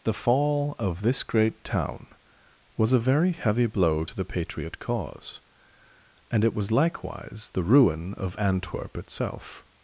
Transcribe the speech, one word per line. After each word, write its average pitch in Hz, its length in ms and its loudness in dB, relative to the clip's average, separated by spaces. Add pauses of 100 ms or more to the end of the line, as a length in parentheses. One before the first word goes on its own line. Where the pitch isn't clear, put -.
The 110 100 0
fall 143 640 0
of 92 240 -2
this 117 200 2
great 110 400 0
town - 520 -4 (640)
was 117 160 4
a 117 120 2
very 156 260 4
heavy 117 340 0
blow 82 400 2
to - 120 -8
the 95 100 -2
patriot 80 520 -6
cause, - 640 -6 (880)
and 107 140 2
it 113 100 2
was 104 180 -2
likewise 113 840 -2
the 90 80 0
ruin 90 500 4
of - 240 -6
Antwerp - 600 -2
itself. - 680 -6 (180)